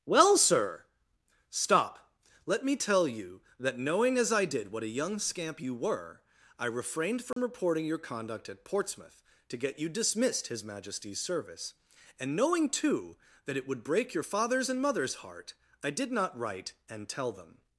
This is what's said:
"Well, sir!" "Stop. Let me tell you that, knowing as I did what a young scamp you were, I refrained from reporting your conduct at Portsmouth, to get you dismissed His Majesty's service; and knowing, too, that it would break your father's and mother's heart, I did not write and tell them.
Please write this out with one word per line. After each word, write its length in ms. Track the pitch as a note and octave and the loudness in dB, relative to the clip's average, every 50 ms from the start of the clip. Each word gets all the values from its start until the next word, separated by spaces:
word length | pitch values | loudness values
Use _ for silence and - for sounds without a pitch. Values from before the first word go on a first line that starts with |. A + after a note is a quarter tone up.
| _ | _
"Well, 320 | - F#3 C4+ E4+ G4+ G#4 | 4 8 8 10 10 10
sir!" 480 | E4+ - - F3 B2 G#2 F#2+ E2 - - _ _ _ _ _ _ _ _ _ _ _ _ _ | 8 8 6 6 4 4 0 -4 -10 -16 _ _ _ _ _ _ _ _ _ _ _ _ _
"Stop. 680 | - - - - G3+ E3 A2+ G2 - - - _ _ _ _ _ _ - _ | -4 -4 4 6 6 6 6 4 -4 -14 -20 _ _ _ _ _ _ -12 _
Let 180 | D3+ F#3+ A#3+ C4 | -2 -2 0 2
me 140 | C4+ C#4+ | 0 0
tell 280 | A#3 - - G3+ F#3+ F3 | 0 2 4 4 4 4
you 360 | C#3 A#2 A2 G2 F2+ F2+ F#2+ _ _ _ - | 4 0 -6 -10 -12 -14 -18 _ _ _ -2
that, 180 | B2 C3 B2 | -2 -2 0
knowing 400 | A#2+ B2+ C#3+ E3 G3+ A#3+ B3+ C4 | 0 -2 0 2 4 4 4 4
as 140 | B3 A#3 F#3+ | 2 2 2
I 140 | A3+ G#3 G3 | 2 2 2
did 260 | D#3+ C#3 A#2+ G2+ F#2+ | 2 0 -4 -4 -4
what 140 | G#2 A2 A2+ | -6 -6 -4
a 120 | A2 A2+ | -4 -2
young 220 | C3 D3+ F#3 G#3+ G#3 | -2 -2 -2 -2 -4
scamp 400 | - - - F3+ E3 D#3+ D#3 - | -4 -4 -4 -4 -6 -6 -6 -6
you 160 | - C3 B2 | -6 -6 -4
were, 460 | A#2 C#3+ - - G2 E2+ E2 D#2+ - _ _ _ _ - - - | -2 -2 -2 -2 -2 -6 -12 -16 -20 _ _ _ _ -20 -20 -8
I 100 | - A#2+ | -4 -4
refrained 580 | A#2+ A2+ B2 A#2 - - D#3+ D#3+ F#3+ A#3+ B3 A#3+ | -2 -2 -2 -4 -4 -4 -2 -2 0 -2 -4 -4
from 160 | - B3 B3 | -6 -4 -2
reporting 440 | B3 A#3+ B3 - F#3 F3 D#3+ D#3+ D#3+ | -2 -4 -4 0 2 2 2 2 0
your 120 | D#3 D#3+ | -2 -4
conduct 500 | D#3 - - B2+ A2+ A2+ A2 A2+ G#2+ - | -4 -4 -8 -8 -8 -6 -6 -8 -8 -8
at 160 | - G2 - _ | -12 -14 -14 _
Portsmouth, 580 | - - G3+ G3 - - - E2+ - - - _ _ _ _ _ _ | -2 -2 -2 -2 -2 -8 -12 -14 -20 -20 -20 _ _ _ _ _ _
to 80 | - | -6
get 240 | A#2+ B2+ C3+ - D3+ | -4 -4 -4 -2 -4
you 100 | D3+ E3 | -6 -4
dismissed 580 | D#3 A3+ A3 - - G#3+ B3+ A#3+ - - - | -2 -2 -2 0 2 2 2 2 0 -2 -4
His 160 | - B2 A2 G2+ | -4 -8 -6 -6
Majesty's 560 | G#2+ G2+ G2+ G2 G2+ F#2+ - - G#2 G2 - | -8 -10 -10 -10 -10 -10 -10 -10 -8 -8 -8
service; 540 | - - F3+ D#3+ G#2 F#2 E2+ - - - - _ _ _ - - - - - - | -6 -4 -4 -4 -4 -8 -12 -12 -12 -14 -14 _ _ _ -20 -20 -20 -20 -12 -8
and 160 | C3 C3 C#3+ | -4 -2 2
knowing, 340 | F3+ B3+ D#4+ F4 E4+ D#4 C4 | 2 4 4 4 2 2 0
too, 480 | - - - D4+ G#3 B2 F2+ E2+ E2 _ _ - - _ _ | 0 0 2 2 2 0 -2 -8 -16 _ _ -20 -20 _ _
that 120 | - C3+ | -4 -4
it 80 | C3+ C3 | -4 -2
would 160 | C3+ C3 A#2+ | -4 -6 -6
break 320 | G#2+ C3 D#3 G#3+ B3+ B3 - | -2 0 2 2 0 0 -4
your 80 | E3+ | -4
father's 500 | C#3 - - G3+ A3+ A3+ B3+ C4 B3+ B3+ | -4 -2 0 0 0 2 0 0 0 0
and 120 | B3+ B3+ | -2 0
mother's 420 | C4+ C#4+ B3+ F3+ C3+ A#2 - - - | 0 0 0 0 -2 -2 -4 -8 -12
heart, 300 | F#2+ F2 F2 - - - _ _ _ _ _ | -14 -16 -16 -16 -18 -20 _ _ _ _ _
I 100 | - C#3+ | -6 -4
did 200 | D3 A3 C#4 A#3 | -2 -2 -2 0
not 260 | B3+ A3 F#3+ - - | 0 0 0 -2 -2
write 360 | A#2+ A#2+ A2 G2 F#2+ F#2+ - - _ _ - | -4 -4 -4 -4 -6 -10 -12 -16 _ _ -14
and 180 | A2+ G#2+ G#2 | -12 -10 -10
tell 240 | - - D3 C3 B2 | -8 -6 -4 -4 -4
them. 280 | G2+ F#2 E2+ E2 D#2+ _ _ _ _ | -4 -6 -16 -20 -20 _ _ _ _